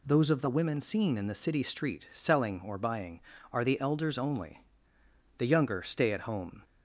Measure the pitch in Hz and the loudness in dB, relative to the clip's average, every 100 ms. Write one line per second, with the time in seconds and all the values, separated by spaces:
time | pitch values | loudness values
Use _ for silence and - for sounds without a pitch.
0 | 139 147 151 143 139 135 165 147 - 214 | 4 4 6 2 2 0 0 -2 -2 0
1 | 202 113 101 104 - 156 - - 147 85 | 2 2 -2 -2 -2 -2 -2 -2 -4 -4
2 | - - - 151 113 92 95 98 117 113 | -12 -6 2 4 2 -4 -6 -4 -2 -4
3 | 90 82 - - - 123 123 135 139 151 | -6 -12 -18 -20 -6 -2 0 0 0 0
4 | 156 139 139 131 78 - _ _ _ _ | -2 -2 -2 -2 -6 -14 _ _ _ _
5 | _ _ _ - 123 160 135 95 - - | _ _ _ -4 2 4 2 -2 -4 0
6 | 117 98 - 104 87 - - _ | 0 0 -4 -6 -6 -12 -20 _